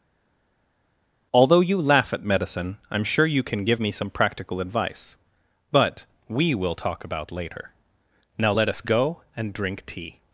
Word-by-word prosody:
Although 130 +8 +8
you 185 +1 +2
laugh 140 -5 +4
at - - -4
medicine, 95 -1 -1
I'm 105 0 -1
sure 155 +9 +4
you 145 -4 +1
can 105 -5 -5
give 115 +2 +1
me 105 -2 -1
some 105 0 -5
practical 90 -1 -2
advice. 90 0 -5 0.5
But - - +3 0.2
we 145 +6 +1
will 90 -5 -2
talk - - -6
about - - -8
later. 85 -1 -10 0.6
Now 110 -2 +2
let 110 +2 +2
us - - -1
go 125 +8 0
and 110 -3 -6
drink 100 -1 -6
tea." 85 -3 -11
110 Hz, 155 wpm, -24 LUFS, 95-135 Hz, 0.6 s, Although